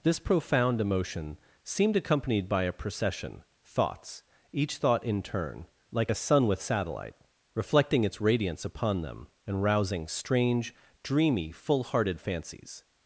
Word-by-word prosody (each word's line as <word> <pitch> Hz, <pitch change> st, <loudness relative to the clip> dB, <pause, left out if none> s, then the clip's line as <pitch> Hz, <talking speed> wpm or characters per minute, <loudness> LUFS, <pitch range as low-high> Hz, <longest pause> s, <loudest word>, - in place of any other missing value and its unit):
This 165 Hz, 0 st, +3 dB
profound 130 Hz, -, +2 dB
emotion 95 Hz, -6 st, -2 dB, 0.3 s
seemed 210 Hz, +2 st, +2 dB
accompanied 130 Hz, -, +1 dB
by 95 Hz, -2 st, +2 dB
a 90 Hz, -1 st, -1 dB
procession -, -, -5 dB, 0.2 s
thoughts, -, -, -3 dB, 0.3 s
each 150 Hz, +1 st, -1 dB
thought 120 Hz, -1 st, +2 dB
in 105 Hz, -4 st, -1 dB
turn, -, -, -6 dB, 0.2 s
like 115 Hz, -1 st, 0 dB
a 115 Hz, -, +2 dB
sun 140 Hz, +2 st, +4 dB
with 95 Hz, -3 st, +1 dB
satellite, -, -, -3 dB, 0.4 s
reflecting 145 Hz, -5 st, +3 dB
its 95 Hz, 0 st, -3 dB
radiance 105 Hz, -7 st, +1 dB
upon 100 Hz, -5 st, -2 dB
them 80 Hz, -, -10 dB, 0.2 s
and 100 Hz, 0 st, -2 dB
rousing 100 Hz, -5 st, +1 dB
strange, 120 Hz, +5 st, 0 dB, 0.3 s
dreamy, 135 Hz, -, +2 dB
full 135 Hz, -, 0 dB
hearted 110 Hz, -, 0 dB
fancies... -, -, -8 dB
115 Hz, 140 wpm, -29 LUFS, 95-140 Hz, 0.4 s, sun